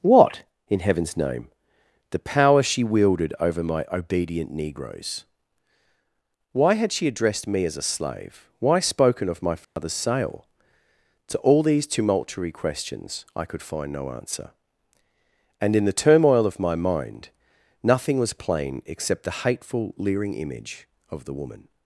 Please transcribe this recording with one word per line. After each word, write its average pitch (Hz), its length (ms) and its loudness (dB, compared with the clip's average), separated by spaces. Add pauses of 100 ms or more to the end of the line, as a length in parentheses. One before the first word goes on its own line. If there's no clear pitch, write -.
what, 226 420 6 (240)
in 101 140 0
Heaven's 85 340 0
name, 62 340 -4 (600)
the - 100 -6
power 143 440 4
she - 200 -2
wielded 101 560 2
over 85 240 0
my 82 280 -2
obedient 85 600 -2
negroes? 67 760 -10 (1300)
Why 151 220 4
had 220 180 0
she - 160 -2
addressed 110 400 -2
me 98 180 0
as 78 120 -4
a 71 60 -8
slave? 52 640 -8 (120)
why 151 200 2
spoken 123 480 2
of 85 140 -6
my 85 140 -2
father's - 380 -10
sale? - 520 -4 (840)
To - 100 -4
all 147 240 4
these 147 240 0
tumultuary 98 640 -2
questions - 760 -8 (100)
I - 100 -4
could - 180 -12
find 73 280 -8
no 69 200 -8
answer; - 420 -12 (1040)
and 104 160 2
in 107 100 4
the 98 80 2
turmoil 147 540 6
of 92 120 -4
my 87 160 0
mind, 76 540 -4 (540)
nothing 127 340 2
was 120 160 -2
plain 69 540 -4
except - 360 -6
the - 220 -8
hateful 123 520 -4
leering 101 360 -2
image 62 540 -10 (220)
of 73 160 -12
the 69 100 -8
woman. 60 320 -12 (180)